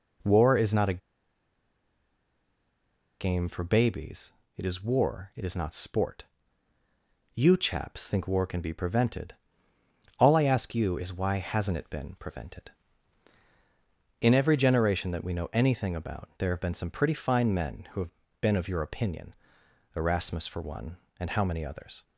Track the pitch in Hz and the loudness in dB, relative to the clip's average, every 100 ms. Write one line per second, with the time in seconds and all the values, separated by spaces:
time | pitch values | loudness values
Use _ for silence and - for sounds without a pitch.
0 | _ _ 101 104 123 120 104 107 101 90 | _ _ 4 6 6 4 4 2 2 -2
1 | _ _ _ _ _ _ _ _ _ _ | _ _ _ _ _ _ _ _ _ _
2 | _ _ _ _ _ _ _ _ _ _ | _ _ _ _ _ _ _ _ _ _
3 | _ _ 92 90 87 - 87 110 120 92 | _ _ -2 0 -2 -4 2 2 2 -2
4 | 73 - - _ _ - 92 90 101 127 | -10 -12 -12 _ _ -6 -4 -4 -2 0
5 | 87 57 95 - 92 92 76 - - 110 | 0 -2 -14 -8 -6 -4 -4 -4 -2 -2
6 | 90 - - _ _ _ _ _ _ _ | -2 -4 -20 _ _ _ _ _ _ _
7 | _ _ _ - 151 180 - 73 - - | _ _ _ 2 4 4 2 -4 -8 -12
8 | - 98 90 95 90 90 82 80 87 113 | -4 -4 0 -2 0 -4 -6 -4 -2 0
9 | 123 - - - _ _ _ _ _ _ | 0 -4 -12 -16 _ _ _ _ _ _
10 | _ - 131 160 143 123 - 117 101 87 | _ 4 6 6 4 2 0 0 0 0
11 | 90 90 95 98 - 110 101 82 - 76 | -4 -4 -2 -2 -2 -2 0 -2 -4 -10
12 | 71 - - - 57 - - _ _ _ | -10 -12 -12 -12 -14 -16 -20 _ _ _
13 | _ _ _ _ _ _ _ _ _ _ | _ _ _ _ _ _ _ _ _ _
14 | _ _ 117 127 139 151 131 127 110 95 | _ _ 4 6 4 4 4 4 4 2
15 | 92 87 90 87 85 117 131 123 95 82 | -2 -4 -2 -4 0 2 2 2 -2 -4
16 | - 71 - _ 92 90 90 87 87 - | -6 -12 -14 _ -2 0 -2 -2 -6 0
17 | 147 151 - 123 117 95 76 - - - | 0 0 0 2 4 2 -2 -6 -10 -8
18 | 85 _ _ _ 107 101 85 87 76 - | -8 _ _ _ 0 2 0 -4 -4 -4
19 | 110 80 - - _ _ _ _ _ 80 | -4 -4 -14 -20 _ _ _ _ _ -4
20 | 82 87 - 85 - - 78 73 67 90 | 0 0 -2 -4 -6 -8 -8 -8 -10 -14
21 | _ _ 90 - 95 82 73 - - - | _ _ -4 -2 0 -2 -6 -10 -14 -16
22 | _ | _